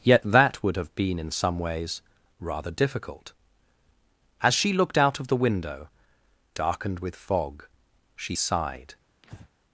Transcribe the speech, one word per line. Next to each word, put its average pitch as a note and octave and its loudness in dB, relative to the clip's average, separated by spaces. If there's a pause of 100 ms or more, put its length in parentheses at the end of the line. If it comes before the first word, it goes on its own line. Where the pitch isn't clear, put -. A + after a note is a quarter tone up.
Yet B2 8
that B2 4
would F#2+ 0
have F2 -6
been F#2 0
in D#2+ -6
some F2 -2
ways E2 -6 (380)
rather E2 -6
difficult. A#2 -4 (1080)
As B2 4
she G3+ 0
looked F#3 2
out C#3+ 4
of C3 -8
the C3+ 2
window, F2 -2 (680)
darkened F2 -2
with F2+ -6
fog, D2 -4 (520)
she - -6
sighed. C#2 -4 (800)